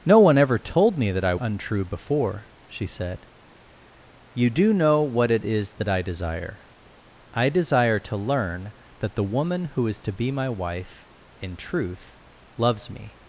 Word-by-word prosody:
"No 205 +6 +9
one 170 -9 +9
ever 135 -4 +5
told 185 - +3
me 110 -7 +1
that 95 0 -2
I 90 -1 +2
untrue 105 -2 -3
before," 110 0 -3 0.2
she - - -7
said. 90 0 -8 1.1
"You 120 0 +3
do 200 - +4
know 155 -5 +4
what 120 -4 +1
it 110 -2 +1
is 105 -1 -2
that 105 0 -5
I 95 -2 +1
desire. 85 -1 -7 0.7
I 120 +3 +2
desire 130 -9 +3
to 105 +1 -6
learn 100 -5 -3 0.3
that 110 -1 -5
the 105 - 0
woman 160 - -2
who 125 -3 +1
is 105 - -4
to 110 - -5
be 120 +7 -3
my 130 -1 -2
wife, 90 -4 -7 0.3
in 90 -2 -9
truth, 90 +1 -6 0.4
loves 115 -3 0
me." - - -15
110 Hz, 165 wpm, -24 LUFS, 95-140 Hz, 1.1 s, No